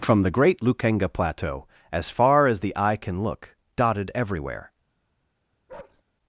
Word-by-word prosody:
From 110 -5 +4
the 95 - 0
great 145 +7 +3
Lukenga 110 -5 0
plateau - - -5 0.2
as - - -2
far 140 +4 +5
as 115 -5 0
the 100 -3 -4
eye 105 +1 +1
can 95 -2 -7
look 110 - -7 0.2
dotted 110 -6 0
everywhere. 100 - -6
110 Hz, 135 wpm, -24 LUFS, 100-125 Hz, 0.2 s, far